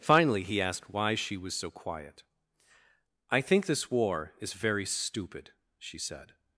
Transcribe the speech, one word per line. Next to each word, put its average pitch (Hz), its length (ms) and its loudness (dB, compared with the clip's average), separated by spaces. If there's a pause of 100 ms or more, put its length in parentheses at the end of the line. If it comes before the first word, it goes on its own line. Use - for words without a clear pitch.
Finally 151 420 6
he 101 160 0
asked 92 300 -2
why 107 240 2
she 104 240 -4
was 90 160 -8
so - 160 -6
quiet. 78 540 -10 (1040)
"I 123 100 2
think 190 300 2
this - 240 0
war 98 480 0
is - 240 -8
very 104 240 0
stupid," - 640 -6 (260)
she - 220 -14
said. - 360 -12 (220)